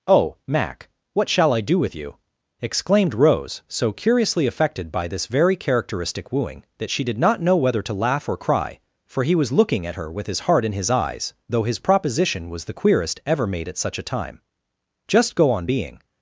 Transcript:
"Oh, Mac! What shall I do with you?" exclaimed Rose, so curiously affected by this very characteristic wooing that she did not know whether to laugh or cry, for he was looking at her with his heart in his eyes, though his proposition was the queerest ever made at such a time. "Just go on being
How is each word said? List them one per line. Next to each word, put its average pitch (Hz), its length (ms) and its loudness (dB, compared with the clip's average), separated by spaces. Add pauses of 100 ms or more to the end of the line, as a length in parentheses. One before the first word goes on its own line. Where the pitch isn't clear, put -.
"Oh, 107 300 4 (100)
Mac! 123 420 -4 (240)
What 208 160 0
shall 160 240 4
I 113 80 0
do 123 160 0
with 120 180 -2
you?" 73 260 -10 (420)
exclaimed 175 540 0
Rose, 104 520 2
so - 240 -2
curiously 214 560 0
affected 92 460 -2
by 87 160 -2
this 92 180 -6
very 175 300 2
characteristic 107 720 -4
wooing 87 340 -4 (140)
that 107 120 -6
she - 120 -4
did 117 160 -2
not 196 220 2
know 180 160 2
whether 123 260 2
to 113 100 -6
laugh 123 360 -2
or 95 80 -2
cry, - 420 -2 (280)
for 127 180 -2
he 175 100 2
was 143 160 2
looking 135 340 2
at 87 120 -6
her 80 180 -8
with 101 140 -6
his 98 140 -6
heart 143 260 2
in 104 80 -2
his 95 160 -4
eyes, 80 420 -2 (160)
though 117 160 0
his 113 160 -4
proposition 151 680 0
was 85 160 -8
the - 100 -10
queerest 107 480 2
ever 143 220 0
made 87 240 -4
at - 80 -10
such - 200 -4
a - 80 -10
time. 78 360 -6 (680)
"Just 233 260 2
go 147 160 6
on 90 160 0
being 85 380 -4 (220)